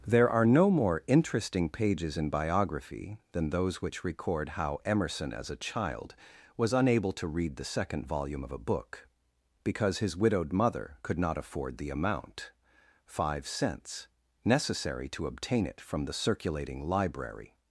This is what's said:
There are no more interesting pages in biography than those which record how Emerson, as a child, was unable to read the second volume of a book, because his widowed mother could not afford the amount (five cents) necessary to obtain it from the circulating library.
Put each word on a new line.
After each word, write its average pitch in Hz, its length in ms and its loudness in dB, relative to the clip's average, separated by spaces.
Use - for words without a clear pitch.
There 120 260 6
are 113 160 6
no 165 240 8
more 104 340 4
interesting 110 640 4
pages 85 480 0
in 76 140 0
biography 78 880 -2
than 80 180 0
those 90 320 0
which - 200 -6
record 80 540 -4
how 73 260 -2
Emerson, 87 480 0
as 57 200 -8
a 71 40 -4
child, - 600 -6
was 113 160 2
unable 120 380 4
to 90 160 -6
read 80 300 -2
the 69 140 -8
second 80 360 -4
volume 71 360 -4
of 62 80 -8
a 64 60 -6
book, - 500 -6
because 101 360 0
his 87 180 -2
widowed 92 340 2
mother 90 520 0
could 85 160 -2
not 82 180 0
afford 65 400 -6
the 71 140 -6
amount 78 600 -4
(five 76 420 -2
cents) - 600 -6
necessary 87 680 0
to 82 180 -4
obtain 90 400 0
it - 120 -10
from - 260 -2
the 69 120 -6
circulating 73 720 -2
library. 65 640 -2